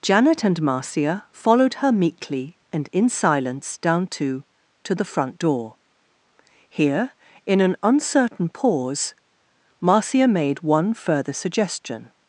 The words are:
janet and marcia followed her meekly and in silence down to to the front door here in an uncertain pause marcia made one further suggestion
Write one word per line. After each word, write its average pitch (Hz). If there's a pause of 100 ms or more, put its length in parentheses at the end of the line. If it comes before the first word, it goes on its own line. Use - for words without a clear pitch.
janet 254
and 180
marcia 147
followed 247
her 277
meekly 160 (160)
and 151
in 208
silence 139
down 175
to 135 (400)
to 196
the 196
front 131
door 123 (920)
here 160 (360)
in 190
an 185
uncertain 240
pause 143 (640)
marcia 214
made 156
one 160
further 143
suggestion 170 (180)